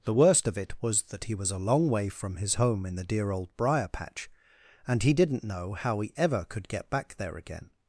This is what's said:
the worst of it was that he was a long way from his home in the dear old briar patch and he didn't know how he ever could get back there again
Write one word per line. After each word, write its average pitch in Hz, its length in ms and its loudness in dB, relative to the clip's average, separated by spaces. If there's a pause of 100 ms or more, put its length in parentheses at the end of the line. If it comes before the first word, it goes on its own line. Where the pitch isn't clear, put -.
the 110 100 -2
worst 151 360 6
of 104 100 -2
it 95 240 -6
was 113 220 0
that - 220 -10
he 110 100 -4
was 98 160 -4
a 98 60 -4
long 131 320 2
way 104 180 0
from 95 300 -6
his 101 180 -2
home 110 300 2
in 92 100 -6
the 92 80 -6
dear 104 280 -2
old 92 260 -6
briar 123 320 2
patch - 400 -8 (580)
and 120 160 2
he 143 100 6
didn't 147 300 4
know 95 300 -4
how 107 260 -2
he 107 160 -4
ever 143 300 0
could - 240 -10
get - 200 -6
back - 280 -4
there 92 180 -6
again - 340 -12 (180)